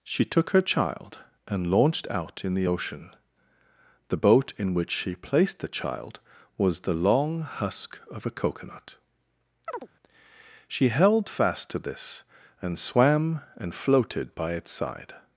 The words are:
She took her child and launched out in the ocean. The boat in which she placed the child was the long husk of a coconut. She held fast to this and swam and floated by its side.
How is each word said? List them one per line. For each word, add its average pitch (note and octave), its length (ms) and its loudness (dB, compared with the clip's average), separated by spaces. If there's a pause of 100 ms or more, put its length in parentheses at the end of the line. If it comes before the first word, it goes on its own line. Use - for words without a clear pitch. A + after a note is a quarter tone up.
She - 220 0
took - 260 0
her F#3+ 100 6
child - 580 -4 (280)
and F#2 240 0
launched C3 380 4
out - 340 -6
in F#2 100 -2
the F#2+ 140 0
ocean. F2 460 -4 (960)
The F#2 80 0
boat A2 420 6
in F#2+ 160 -2
which F2 180 0
she - 240 -4
placed - 440 0
the - 100 -6
child A#1+ 500 -6 (380)
was F#2+ 240 2
the F#2 120 -2
long C3 480 2
husk - 580 -6 (100)
of A2 160 -12
a A2+ 60 -2
coconut. - 680 -8 (1700)
She - 200 2
held G3 400 4
fast - 420 -2
to - 80 -4
this - 460 -8 (360)
and F2 180 -4
swam D3+ 600 4 (160)
and F2 180 -8
floated B2 600 0
by E2 180 -4
its E2+ 180 -6
side. - 440 -8 (220)